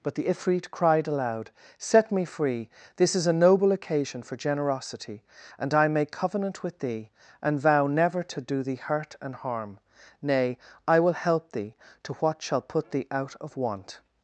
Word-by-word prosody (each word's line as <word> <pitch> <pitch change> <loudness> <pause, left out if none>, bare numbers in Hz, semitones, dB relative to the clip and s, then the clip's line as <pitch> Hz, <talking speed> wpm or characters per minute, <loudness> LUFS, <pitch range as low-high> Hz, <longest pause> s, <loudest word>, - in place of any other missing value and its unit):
But 145 - -4
the 150 - -3
Ifrit 180 -1 -1
cried 160 -2 +3
aloud, 120 -7 -3 0.3
"Set 225 -1 +5
me 190 -2 +1
free; 125 -9 -3 0.3
this 180 +1 +4
is 175 -2 +1
a 170 - +5
noble 190 +4 +7
occasion 145 -9 -2
for 130 - -9
generosity 135 -5 -4 0.4
and 140 +2 -4
I 155 0 +7
make 150 -1 0
covenant 195 +1 -3
with 175 0 -7
thee 110 -5 -6 0.3
and 150 -1 0
vow 145 -1 +5
never 170 +4 +2
to 170 - -8
do 135 +1 -3
thee 135 0 -4
hurt 150 +3 -4
and 135 -2 -9
harm; 110 -7 -7 0.4
nay, 130 -3 +1 0.3
I 165 0 +7
will 175 +1 +4
help 165 0 0
thee 105 +2 -7 0.3
to - - -7
what 155 0 -1
shall 135 -4 -1
put 160 -2 -4
thee 140 -3 -3
out 135 0 -4
of 150 -3 -13
want." 105 -7 -5
150 Hz, 180 wpm, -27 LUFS, 130-170 Hz, 0.4 s, noble